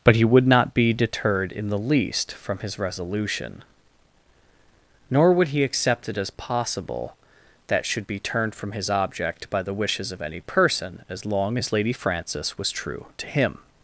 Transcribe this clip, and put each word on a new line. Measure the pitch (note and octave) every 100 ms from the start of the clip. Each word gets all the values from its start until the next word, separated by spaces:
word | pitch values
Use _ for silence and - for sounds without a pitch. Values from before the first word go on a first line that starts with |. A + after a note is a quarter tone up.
But | -
he | A2+
would | A2+ B2+ B2+
not | B2 -
be | - A#2
deterred | A2 A#2 - A2 G2 F#2
in | - G#2
the | G2+
least | A#2 D3 F#2 - - -
from | - G2
his | G#2 -
resolution, | F#2+ F2+ F2 G#2 G#2+ - A#1 - - _ _ _ _ _ _ _ _ _ _ _ _ _ _
nor | C3+ E3+
would | F3+ D#3+
he | C#3+
accept | C3+ - - A#2+ -
it | G#2
as | G2
possible | - - A#2+ A#2+ - E2+ A#1+ B1 - _ _ _ _ -
that | F#2
should | - - G2+
be | G2+
turned | - A#2 A2
from | - G#2
his | G#2+ F#2+
object | G2+ F#2+ - E2 - -
by | G2
the | F#2
wishes | G2 A2+ - F2+
of | F#2
any | D#2 E2
person | - - F3+ - F#2 F2 -
as | F#2+
long | G#2+ G2 G2 A#2+
as | -
Lady | G#2+ A2
Frances | B2 G2 E2+ - - - -
was | G2
true | - D#2 B1+ - -
to | -
him. | D3 A2 - _ _